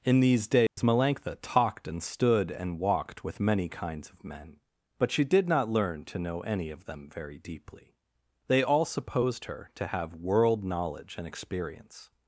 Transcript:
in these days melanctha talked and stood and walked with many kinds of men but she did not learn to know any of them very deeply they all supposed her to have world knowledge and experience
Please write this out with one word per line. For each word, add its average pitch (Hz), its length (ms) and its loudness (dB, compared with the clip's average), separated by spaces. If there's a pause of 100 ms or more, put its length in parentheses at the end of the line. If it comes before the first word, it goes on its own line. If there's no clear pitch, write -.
in 127 160 6
these 127 280 4
days 120 340 4
melanctha 117 600 2
talked - 480 0
and 82 120 -6
stood 104 520 2
and 87 260 -6
walked 90 460 -2
with 90 160 -8
many 101 260 2
kinds 78 440 -8
of - 120 -20
men 76 380 -16 (360)
but 123 140 0
she 147 140 0
did 180 240 4
not 135 200 2
learn 92 360 0
to - 140 -8
know 85 240 -2
any 92 280 -2
of 76 140 -14
them 73 280 -12
very 73 240 -10
deeply - 600 -16 (500)
they 131 160 4
all 147 220 2
supposed 123 600 -2
her 73 300 -12
to 92 120 -6
have 82 280 -6
world 104 480 2
knowledge 87 560 -4
and 85 80 -8
experience - 840 -10 (160)